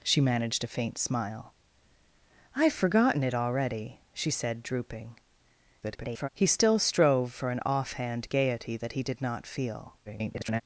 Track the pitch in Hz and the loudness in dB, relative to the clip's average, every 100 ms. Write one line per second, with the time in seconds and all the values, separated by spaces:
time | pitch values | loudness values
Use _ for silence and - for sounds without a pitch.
0 | - - 135 120 117 - 120 - 117 - | 2 2 4 2 -2 -4 -4 -4 -4 -4
1 | - 123 104 110 - _ _ _ _ _ | -4 -2 -4 -8 -14 _ _ _ _ _
2 | _ _ _ _ _ 254 311 - 185 208 | _ _ _ _ _ 2 2 4 4 6
3 | 254 147 131 120 120 127 131 113 113 - | 4 2 0 0 0 0 0 -2 -8 -14
4 | _ - 156 - 120 117 117 127 117 110 | _ -6 -4 -2 -2 -4 -4 -4 -4 -10
5 | 113 117 _ _ _ _ _ _ 107 - | -12 -18 _ _ _ _ _ _ -8 -6
6 | 123 117 139 - 190 - 226 220 - - | -8 -6 -8 2 2 6 4 4 2 6
7 | 151 131 123 - 127 123 - 139 131 - | 6 6 0 -4 -4 -2 0 0 -2 -6
8 | 123 117 - 139 135 117 - 113 117 135 | -4 -4 -2 2 2 0 -4 -6 -4 -4
9 | 127 127 127 120 - - 123 110 - _ | -4 -2 -4 -4 -6 -4 -4 -6 -12 _
10 | 107 107 107 101 - 113 | -14 -6 -4 -4 -4 -4